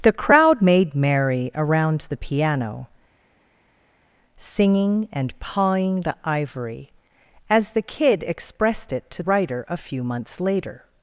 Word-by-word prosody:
The 225 - +8
crowd 300 +3 +6
made 180 -4 +4
merry 135 -3 +1
around 155 0 0
the 145 - -6
piano, 140 - -3 1.5
singing 205 +1 +1
and 130 -3 -5
"pawing 190 -1 0
the 160 - -4
ivory," 130 - -5 0.6
as 220 0 +3
the 225 -1 0
"Kid" 275 0 +1
expressed 215 0 -3
it 125 - -7
to - - -7
writer 180 -10 -1
a 175 - -4
few 135 -5 -8
months 120 +5 -7
later. 190 0 -4
165 Hz, 125 wpm, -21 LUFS, 135-200 Hz, 1.5 s, The